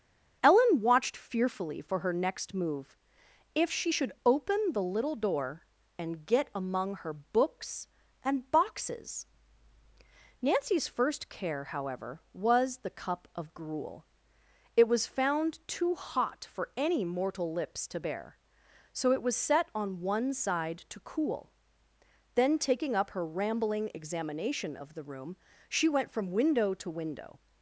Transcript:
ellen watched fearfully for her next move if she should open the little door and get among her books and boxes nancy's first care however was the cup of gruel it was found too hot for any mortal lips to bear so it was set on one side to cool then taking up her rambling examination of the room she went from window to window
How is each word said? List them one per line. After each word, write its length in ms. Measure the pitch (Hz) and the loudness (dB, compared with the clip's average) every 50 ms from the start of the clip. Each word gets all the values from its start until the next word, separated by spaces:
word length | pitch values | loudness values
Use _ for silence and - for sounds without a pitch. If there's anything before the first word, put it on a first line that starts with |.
| _ _ _ _ _ _ _ _ | _ _ _ _ _ _ _ _
ellen 380 | - 269 359 440 508 494 359 233 | 8 10 10 10 8 8 6 4
watched 360 | 196 233 247 262 - - - | 6 6 4 4 4 0 -10
fearfully 680 | - - - - 226 240 254 - - 180 156 151 - | -10 -14 -4 0 2 2 2 2 -4 -6 -4 -4 -8
for 160 | - _ 190 180 | -4 _ -4 0
her 140 | 160 185 | 0 0
next 420 | 175 175 185 185 190 - - - - | 0 0 0 -2 -2 -4 -10 -6 -2
move 420 | 190 175 160 147 139 135 _ - _ _ _ _ _ _ _ _ _ _ _ _ | -2 0 0 -2 -4 -6 _ -20 _ _ _ _ _ _ _ _ _ _ _ _
if 160 | 302 330 339 | 0 0 0
she 220 | - - - 339 | 0 -4 -2 -2
should 220 | 311 - 294 214 - _ _ | -2 -2 -2 -4 -4 _ _
open 340 | 240 254 294 - - 403 415 440 381 | 2 2 4 2 -2 0 0 0 0
the 120 | 247 208 185 | 0 -2 -2
little 320 | 180 185 214 247 302 311 | 0 -2 -2 -2 -2 -4
door 500 | 226 214 202 170 143 135 127 147 165 _ _ _ _ _ _ _ | -2 -2 0 0 0 -2 -4 -8 -12 _ _ _ _ _ _ _
and 280 | - 170 165 165 160 151 | -8 -6 -6 -8 -8 -2
get 240 | - 226 262 - - _ | 0 0 0 0 -2 _
among 420 | 196 185 185 185 185 190 196 196 | -6 -4 -2 -2 -2 -2 -2 -6
her 180 | 185 - 165 151 | -8 -8 -10 -10
books 720 | 151 143 _ - 220 269 320 - _ - - - - - _ _ _ _ _ _ _ - | -10 -14 _ 2 2 2 2 -2 _ -14 -12 -12 -12 -14 _ _ _ _ _ _ _ -4
and 260 | 262 285 262 254 _ | -2 -2 -2 -2 _
boxes 760 | - 320 370 440 - - - - - - - - - - - _ _ _ _ _ _ _ _ - - - _ - _ - - _ _ - - - _ _ | 4 4 4 4 -2 -10 -8 -8 -8 -10 -10 -12 -12 -12 -14 _ _ _ _ _ _ _ _ -20 -20 -20 _ -20 _ -20 -20 _ _ -20 -20 -20 _ _
nancy's 480 | - 262 370 554 - - 427 311 - | 0 2 2 2 2 0 0 0 0
first 400 | - - - 247 302 285 - - _ | -4 -2 0 0 0 0 -4 -10 _
care 360 | - - 196 170 151 139 139 | -10 -6 -4 -4 -4 -4 -6
however 560 | - - 147 139 139 127 123 117 117 139 170 _ _ | -6 -6 -4 -4 -4 -6 -6 -8 -10 -10 -12 _ _
was 460 | - 180 190 233 240 247 254 262 254 | -12 -2 2 4 4 4 4 0 -4
the 120 | - - 185 | -8 -8 -10
cup 360 | _ - - - 180 180 - - _ | _ -6 -4 -4 -4 -4 -6 -12 _
of 200 | 175 160 160 _ | -10 -10 -10 _
gruel 500 | - 165 156 156 151 - - - 151 - _ _ _ _ _ _ _ _ _ _ _ _ _ _ | -12 -8 -6 -6 -6 -6 -8 -10 -14 -18 _ _ _ _ _ _ _ _ _ _ _ _ _ _
it 120 | 233 233 | 6 6
was 200 | 214 240 226 - | 6 4 0 0
found 500 | - - 269 262 277 294 302 320 330 - - _ | -4 -2 0 0 2 2 2 0 -2 -4 -6 _
too 280 | - - - 349 349 359 | -12 -4 -2 0 0 0
hot 500 | - - - - 269 233 165 - _ - | -2 -6 -4 -2 -2 -2 -2 -4 _ -20
for 220 | - _ - 170 - _ | -12 _ -6 -6 -6 _
any 260 | 240 285 330 359 269 190 | -2 0 0 2 0 0
mortal 480 | 170 180 180 190 190 185 - 175 165 | -2 -2 -2 -2 -2 -2 -2 -4 -2
lips 360 | 160 170 156 - _ - - | -2 -2 -4 -4 _ -12 -10
to 120 | - - 170 | -6 -8 -4
bear 380 | 151 165 135 98 64 62 - _ _ _ _ _ _ _ _ - _ _ _ | -4 -4 -6 -6 -8 -14 -18 _ _ _ _ _ _ _ _ -20 _ _ _
so 180 | - - 254 | 0 2 2
it 120 | 262 - 214 | 2 4 2
was 120 | 247 233 | -2 -2
set 340 | - - - 294 320 339 - _ | -2 0 2 2 2 2 0 _
on 280 | 214 208 196 190 175 | -4 -2 -2 -4 -4
one 320 | 175 185 202 220 247 269 269 | -2 0 0 0 0 -2 -2
side 500 | - - 202 180 170 160 160 170 170 - _ | -2 -2 -2 0 0 -2 -4 -6 -8 -10 _
to 100 | - 196 | -16 -14
cool 520 | _ - - 311 311 247 170 - - _ _ _ _ _ _ _ _ _ _ _ _ _ _ _ _ _ _ | _ -8 -4 -2 -2 0 -2 -4 -6 _ _ _ _ _ _ _ _ _ _ _ _ _ _ _ _ _ _
then 240 | 240 247 277 311 302 | 2 4 4 2 2
taking 340 | - 277 254 240 320 277 233 | 2 2 2 2 2 0 0
up 160 | 196 202 - | 0 0 0
her 160 | - 190 170 | -2 -4 -4
rambling 640 | 160 156 180 202 214 226 233 220 214 214 214 214 - | -2 -2 -2 0 0 0 0 0 0 0 -2 -2 -4
examination 840 | - 160 156 151 170 165 160 156 147 156 185 262 285 - - 165 139 | -6 -10 -8 -6 -4 -4 -4 -4 -4 -2 -2 -2 -4 -4 -6 -8 -8
of 180 | 95 143 147 156 | -10 -12 -12 -12
the 80 | 170 | -14
room 340 | 143 143 139 135 131 156 185 _ _ _ - - - | -12 -10 -12 -10 -10 -12 -12 _ _ _ -20 -20 -14
she 200 | _ - - 302 | _ -2 2 2
went 240 | 320 285 269 - - | 4 2 2 0 0
from 180 | - 226 202 180 | -4 -4 -4 0
window 460 | 175 208 269 320 302 247 214 196 190 | 0 2 4 4 4 4 2 2 0
to 160 | - - 180 | -2 -6 -6
window 480 | 156 165 160 160 143 - - - - - _ _ _ _ | -6 -4 -4 -4 -6 -8 -12 -16 -18 -20 _ _ _ _